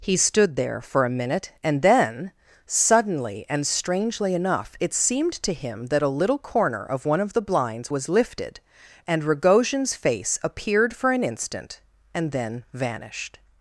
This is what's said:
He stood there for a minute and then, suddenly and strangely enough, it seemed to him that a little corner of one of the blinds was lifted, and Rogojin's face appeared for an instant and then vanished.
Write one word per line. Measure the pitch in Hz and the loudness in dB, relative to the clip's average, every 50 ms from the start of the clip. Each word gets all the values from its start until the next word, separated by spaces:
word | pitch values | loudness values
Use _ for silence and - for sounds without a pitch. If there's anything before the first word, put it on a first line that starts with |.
He | - - 185 | 0 0 2
stood | 175 - - - 214 208 185 139 | 2 2 2 4 4 4 4 2
there | 135 123 123 113 110 | -2 -2 -2 -4 -8
for | - - - 139 127 | -10 0 2 2 2
a | 120 127 | 2 0
minute | 123 123 123 151 190 - - _ _ - | -2 -2 -2 -2 -2 -4 -8 _ _ 0
and | 156 147 139 139 | 0 0 4 6
then, | 185 233 262 175 110 113 127 180 196 _ _ _ _ - _ _ | 6 6 6 4 2 -2 -8 -12 -12 _ _ _ _ -20 _ _
suddenly | - - - - - 226 226 220 208 175 143 120 110 101 104 95 | -4 -2 0 4 6 6 4 4 2 -2 -2 -2 -4 -6 -8 -6
and | - 143 147 143 | -4 -2 -2 -2
strangely | - - - - - 175 190 214 233 226 - 214 190 180 | -2 -4 -4 -2 -2 -2 0 0 -2 -2 -2 -2 0 0
enough, | 170 180 190 170 104 104 - - - | 0 0 0 0 -2 -2 -8 -6 -4
it | 180 165 - | -4 -2 0
seemed | - - - 247 269 311 349 330 - - | 0 0 0 0 0 -2 -2 -2 -2 -4
to | - 170 | -4 -4
him | 131 143 120 110 120 120 | -4 -6 -8 -8 -8 -4
that | 123 147 147 | 0 0 2
a | 147 139 135 | 2 2 2
little | 143 175 214 277 285 | 0 2 0 0 -2
corner | - - - 240 196 147 117 101 101 | -4 -2 0 2 2 2 0 -4 -4
of | - 135 127 - | -4 -4 -2 0
one | 147 151 175 | 0 0 0
of | 208 202 - | 0 -2 -2
the | 233 | -4
blinds | 208 - 185 156 127 117 110 117 123 - | -2 0 0 0 0 0 -4 -8 -6 -4
was | 147 139 131 - | -4 -4 -2 0
lifted, | 170 220 247 - - - 90 62 - - _ _ _ - - - - - _ | 2 2 2 0 -4 -10 -10 -10 -10 -16 _ _ _ -20 -20 -20 -20 -16 _
and | - 165 160 151 | -2 -2 0 2
Rogojin's | 151 156 143 143 180 196 226 247 - 277 269 269 247 - | 0 0 4 6 6 6 6 4 2 0 -2 -2 -2 -4
face | - - 156 120 98 - - - - - | -2 0 0 0 0 -2 -6 -6 -4 -4
appeared | 226 _ - - 220 202 208 226 240 226 | -6 _ -6 -4 0 2 2 2 2 0
for | - - 262 | -2 -2 0
an | 254 254 233 | 0 0 -2
instant | 131 113 - - - - 95 - - - - _ _ _ _ _ _ - | -2 -4 -6 -8 -8 -8 -10 -10 -12 -18 -20 _ _ _ _ _ _ -6
and | 175 165 151 | -4 -4 -2
then | 139 131 120 110 113 120 117 _ - | -2 -4 -4 -4 -6 -10 -12 _ -6
vanished. | 123 131 120 110 - 120 110 - - - - - _ _ _ _ _ | -6 -4 -4 -4 -8 -12 -14 -12 -12 -12 -12 -16 _ _ _ _ _